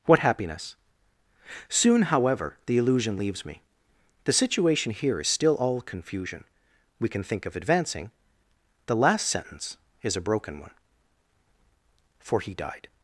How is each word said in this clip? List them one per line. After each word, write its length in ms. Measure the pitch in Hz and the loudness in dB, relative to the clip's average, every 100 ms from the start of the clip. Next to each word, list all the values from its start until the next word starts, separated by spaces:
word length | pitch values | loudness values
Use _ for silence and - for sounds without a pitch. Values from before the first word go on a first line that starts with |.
What 140 | - 160 | 6 6
happiness! 560 | 135 110 90 80 - - _ _ _ _ _ _ - - - | 6 0 -6 -8 -14 -18 _ _ _ _ _ _ -20 -20 -4
Soon, 360 | - 233 233 | 4 6 6
however, 540 | 175 151 127 131 76 - | 4 4 2 0 -4 -8
the 120 | - 120 | 0 2
illusion 400 | 120 127 110 98 | 4 2 0 -2
leaves 280 | 101 92 76 | -4 -6 -12
me. 160 | 73 _ _ _ _ _ _ - | -16 _ _ _ _ _ _ 0
The 60 | |
situation 600 | 131 254 - 170 151 120 | 2 2 2 2 2 -2
here 280 | 104 139 87 | -2 -2 -2
is 80 | - | -2
still 280 | - 156 143 | 2 2 2
all 260 | 127 123 | 0 -2
confusion; 640 | - - - 98 92 85 - _ _ _ _ _ | -6 -12 -8 -8 -8 -12 -18 _ _ _ _ _
we 80 | 113 | -4
can 160 | 101 | -4
think 220 | 95 104 92 | -4 -6 -4
of 100 | 87 | -6
advancing" 540 | 92 175 160 - 95 _ _ _ _ _ _ _ - | 0 0 0 -8 -12 _ _ _ _ _ _ _ -2
The 100 | 113 | 4
last 320 | 143 214 - | 4 4 -2
sentence 500 | 90 - 76 - - _ _ | -4 -8 -14 -14 -16 _ _
is 140 | 107 95 | -6 -4
a 40 | |
broken 400 | 90 107 - 73 | -2 -2 -2 -14
one. 120 | 73 _ _ _ _ _ _ _ _ _ _ _ _ _ _ _ | -16 _ _ _ _ _ _ _ _ _ _ _ _ _ _ _
For 220 | - 110 | -4 -4
he 140 | 104 | -2
died. 340 | 92 73 - - _ | -10 -10 -12 -20 _